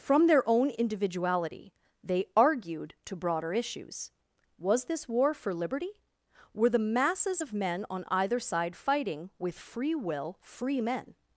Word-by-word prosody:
From 290 +4 +6
their 315 -5 +8
own 245 +5 +5
individuality 185 -6 -2 0.3
they 185 +1 0
argued 210 - +3
to 195 - -7
broader 165 -1 -2
issues. 235 +2 -4 0.5
Was 215 +7 +2
this 325 -4 -4
war 260 +6 +3
for 200 -9 -4
liberty? 270 - -4 0.6
Were 235 +3 +4
the 240 - +4
masses 310 - +1
of 315 -8 -5
men 195 -2 -2
on 185 -1 -5
either 190 +6 +2
side 170 -6 -2
fighting 210 - -1
with 180 -1 -4
free 290 +7 -3
will 165 - -5
free 255 +2 -4
men? 240 +3 -3
215 Hz, 150 wpm, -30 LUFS, 180-265 Hz, 0.6 s, their